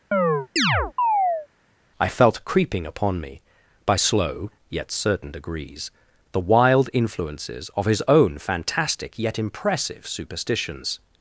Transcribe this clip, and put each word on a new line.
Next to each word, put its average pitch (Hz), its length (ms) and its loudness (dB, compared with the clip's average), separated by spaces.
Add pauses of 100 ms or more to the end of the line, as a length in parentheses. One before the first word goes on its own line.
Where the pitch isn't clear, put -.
(2000)
I 92 80 2
felt - 340 4
creeping 110 420 -2
upon 90 360 -2
me, 69 200 -12 (440)
by 101 100 4
slow 87 560 0 (200)
yet 78 200 -6
certain 90 400 -2
degrees, 76 600 -10 (420)
the 98 80 0
wild 123 540 6
influences 78 840 -4
of 98 100 -2
his 107 220 2
own 123 300 6
fantastic - 800 -4
yet 113 200 -2
impressive - 680 -4
superstitions. - 920 -6 (220)